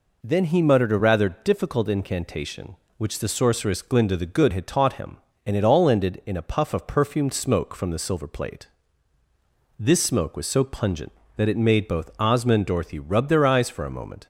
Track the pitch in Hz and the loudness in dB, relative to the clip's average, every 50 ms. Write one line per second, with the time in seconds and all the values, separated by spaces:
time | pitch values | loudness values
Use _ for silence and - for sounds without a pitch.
0 | _ _ _ _ - 113 147 185 190 151 170 180 165 147 139 127 123 107 107 98 | _ _ _ _ -4 -2 0 0 2 2 2 2 6 6 6 4 4 4 2 4
1 | 104 110 110 104 104 95 87 - _ 196 202 - 196 165 - 123 104 101 104 98 | 6 4 6 4 2 0 0 -2 _ 0 0 0 -2 -4 -2 -2 -2 0 -2 -4
2 | 95 - 101 90 82 - - 80 73 - - - - - 92 _ _ _ _ _ | -2 -4 -6 -6 -6 -6 -8 -8 -8 -8 -12 -14 -16 -18 -18 _ _ _ _ _
3 | 110 104 - - - 104 - - 127 120 113 - - 107 92 - - _ 131 120 | -6 -6 -4 -4 -6 -6 -2 0 2 0 0 0 -2 -4 -4 -4 -4 _ 2 2
4 | 113 95 95 82 90 85 - 160 156 123 90 95 - - - 139 139 131 - - | 2 2 0 -2 -4 -4 0 2 2 2 0 -4 -8 -4 0 0 0 0 0 -6
5 | - - - - _ _ _ _ _ - 101 101 98 107 135 170 180 151 117 104 | -14 -14 -14 -20 _ _ _ _ _ -4 -2 2 4 4 4 4 4 4 4 2
6 | 95 92 95 - _ - 95 85 82 - - - 151 - - 95 - - - 147 | 2 -2 -4 -6 _ -8 -8 -6 -6 -6 -4 -4 -2 -2 -4 -6 -6 -2 0 0
7 | 143 - - 151 143 135 - - - 139 120 87 - - - - 101 90 82 80 | 0 0 -2 -2 -2 -2 -4 -4 -2 0 0 0 0 -4 -8 -6 -6 -4 -4 -6
8 | - - 98 82 73 71 - - 73 - - - - _ _ _ _ _ _ _ | -4 -6 -6 -6 -6 -12 -10 -10 -10 -10 -10 -16 -20 _ _ _ _ _ _ _
9 | _ _ _ _ _ _ _ _ _ _ _ _ _ _ _ - 107 120 175 180 | _ _ _ _ _ _ _ _ _ _ _ _ _ _ _ -4 2 2 2 2
10 | - - 127 98 82 - - - - - - 135 135 - - - - 101 90 76 | 2 0 0 0 -2 -2 -6 -8 -8 0 0 0 0 0 -4 -4 -2 -2 -2 -4
11 | 65 - _ _ _ _ _ - 107 107 98 110 113 113 110 107 101 - 92 80 | -8 -14 _ _ _ _ _ -2 0 0 2 2 4 4 4 4 2 0 -4 -4
12 | 73 - - - 107 110 120 127 117 123 113 107 95 85 92 87 85 - - 76 | -4 -6 -4 -2 0 2 2 2 2 2 2 2 2 0 -2 -2 -2 -6 -10 -12
13 | 71 78 95 110 135 143 165 156 143 135 131 127 120 - - - 76 67 65 64 | -6 0 0 0 2 2 2 2 4 4 2 2 0 -2 -4 -8 -8 -8 -8 -10
14 | - 98 - 95 - | -10 -12 -14 -16 -18